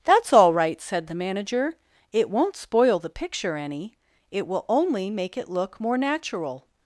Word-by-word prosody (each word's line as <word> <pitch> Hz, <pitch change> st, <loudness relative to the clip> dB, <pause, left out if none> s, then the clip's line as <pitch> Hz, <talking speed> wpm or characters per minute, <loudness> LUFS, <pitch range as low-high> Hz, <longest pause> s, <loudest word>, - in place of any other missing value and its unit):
"That's 415 Hz, +6 st, +5 dB
all 180 Hz, -4 st, +10 dB
right," 165 Hz, -1 st, 0 dB
said 175 Hz, -4 st, -4 dB
the 170 Hz, +1 st, -8 dB
manager. 205 Hz, -, -2 dB, 0.4 s
"It 450 Hz, 0 st, +2 dB
won't 395 Hz, -2 st, 0 dB
spoil 240 Hz, -1 st, +3 dB
the 165 Hz, -1 st, -10 dB
picture 265 Hz, -, -5 dB
any. 150 Hz, -, -9 dB, 0.3 s
It 200 Hz, +1 st, -4 dB
will 185 Hz, +1 st, -4 dB
only 230 Hz, -, +1 dB
make 185 Hz, 0 st, -6 dB
it 250 Hz, -, -7 dB
look 185 Hz, +4 st, -5 dB
more 235 Hz, +3 st, 0 dB
natural." 255 Hz, -, -3 dB
200 Hz, 175 wpm, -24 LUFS, 170-265 Hz, 0.4 s, all